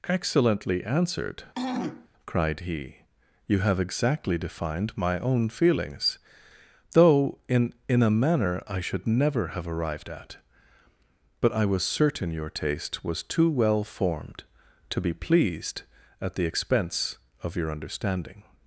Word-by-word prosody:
"Excellently 120 - +2
answered!" 170 - -1 0.8
cried 80 -1 -1
he; 80 -7 -7 0.5
"you 100 - +3
have 95 -1 +2
exactly 95 - 0
defined 85 +8 -5
my 90 -2 0
own 125 -3 +1
feelings, 115 - +2 0.7
though 150 -5 +7
in 120 -1 +2
in 120 -1 +5
a 110 -2 +5
manner 115 - +2
I 100 -2 -3
should 90 0 -4
never 125 +2 +2
have 90 -2 -7
arrived 80 -2 -4
at. - - -12 1.0
But 120 - +5
I 110 -2 +1
was 95 -3 +1
certain 145 - +1
your 80 -1 -5
taste 75 -1 -3
was 85 -1 -4
too 165 -1 +3
well 110 -6 +3
formed, 90 -7 -4 0.5
to - - -1
be 85 - -1
pleased 115 - +1 0.4
at - - -5
the 85 - 0
expense 90 +1 0 0.2
of 85 0 -6
your 80 -2 -1
understanding." 85 +3 -5
100 Hz, 130 wpm, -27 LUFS, 85-125 Hz, 1.0 s, though